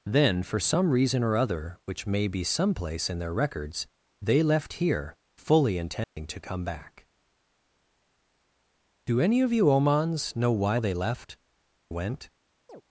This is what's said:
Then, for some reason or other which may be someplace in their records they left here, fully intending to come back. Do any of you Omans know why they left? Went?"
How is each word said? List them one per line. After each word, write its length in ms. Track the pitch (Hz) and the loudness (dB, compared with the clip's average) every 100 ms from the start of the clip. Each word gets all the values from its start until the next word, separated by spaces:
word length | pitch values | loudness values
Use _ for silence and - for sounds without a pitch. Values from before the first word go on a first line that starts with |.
Then, 360 | - 127 139 90 | 0 2 4 2
for 180 | 90 107 | -2 -2
some 300 | - 165 185 | 0 2 2
reason 340 | 127 131 127 | 2 2 2
or 140 | 117 110 | 2 2
other 420 | 123 82 80 90 | 0 -2 -6 -10
which 220 | - 92 104 | -10 -8 -2
may 200 | 101 104 | 0 0
be 160 | 92 | -2
someplace 640 | 85 - 202 180 85 82 - | -2 0 0 0 -4 -4 -4
in 100 | 87 | -4
their 160 | 85 | -4
records 520 | 87 143 - 76 - - _ _ _ | -2 -2 -4 -8 -10 -12 _ _ _
they 200 | 104 135 | 2 2
left 320 | 160 151 - | 4 0 -2
here, 420 | - 175 92 73 - _ _ | -2 0 0 -4 -14 _ _
fully 400 | - 156 131 90 | 2 4 4 0
intending 500 | 85 - 113 - 78 | -4 -6 -6 -8 -12
to 140 | 101 | -12
come 240 | - 90 | -8 -6
back. 420 | 87 80 - - _ _ _ _ _ _ _ _ _ _ _ _ _ _ _ _ _ _ _ _ - | -6 -8 -14 -20 _ _ _ _ _ _ _ _ _ _ _ _ _ _ _ _ _ _ _ _ -2
Do 140 | 120 | 2
any 220 | 175 240 | 2 2
of 100 | 254 | 2
you 180 | 233 165 | 4 4
Omans 680 | 139 143 147 165 160 - 117 | 6 4 2 0 -4 -6 0
know 160 | 120 | 2
why 280 | 113 101 120 | 2 2 0
they 140 | 107 | 0
left? 420 | 90 95 123 - - _ _ _ _ _ | -2 -2 -4 -10 -20 _ _ _ _ _
Went?" 420 | 85 92 147 - _ _ _ _ - _ | -6 -4 -6 -12 _ _ _ _ -20 _